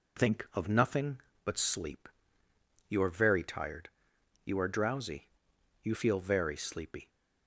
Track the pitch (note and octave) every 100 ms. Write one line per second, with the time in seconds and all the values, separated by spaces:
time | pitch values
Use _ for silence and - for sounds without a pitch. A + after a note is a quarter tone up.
0 | _ - B2 A2 - - F2 G#2+ B2 C#3+
1 | C#3+ C3 _ _ - - - - D#2+ C#2
2 | - _ _ _ _ _ _ _ _ G#2
3 | F#2+ F2 A2 F#2+ D2+ - D2+ D#2 - _
4 | _ _ _ _ - F#2+ F#2 G#2+ G#2+ C3+
5 | A#2+ D2 _ _ _ _ _ _ A2 A2
6 | A#2 F#2+ F#2 G2 D#2+ D2 - - D#2+ -
7 | - _ _ _